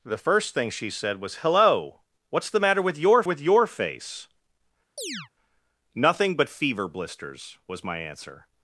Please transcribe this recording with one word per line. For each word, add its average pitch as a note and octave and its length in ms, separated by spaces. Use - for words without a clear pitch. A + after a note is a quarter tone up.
The G#2+ 140
first G3+ 400
thing A#2+ 160
she G#2+ 200
said G2+ 300
was: F#2+ 160
"Hello, D#3+ 640
what's E3 200
the G#3 120
matter G3 200
with F3+ 160
your G3+ 260
with E3+ 160
your G3+ 260
face?" - 640
"Nothing E3+ 420
but D3 140
fever A2 380
blisters." D#2+ 680
was F2+ 160
my E2+ 160
answer. D2+ 480